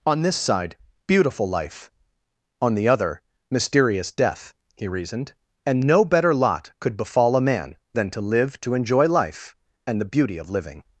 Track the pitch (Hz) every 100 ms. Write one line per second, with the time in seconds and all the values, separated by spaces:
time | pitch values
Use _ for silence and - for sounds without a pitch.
0 | - 151 170 175 - 98 87 - - _
1 | - 196 147 - 98 90 76 - - _
2 | _ _ _ _ _ _ 123 104 110 127
3 | 90 76 _ _ _ 127 - 143 127 98
4 | 90 - 107 - - _ _ _ 101 92
5 | 87 113 139 _ _ _ - 131 135 175
6 | 196 170 170 139 123 80 - _ 127 104
7 | 107 127 120 127 131 117 69 - _ 120
8 | 101 110 104 113 135 - 123 127 113 127
9 | 160 170 85 - - _ _ _ - 107
10 | 101 143 135 82 80 98 80 - _ _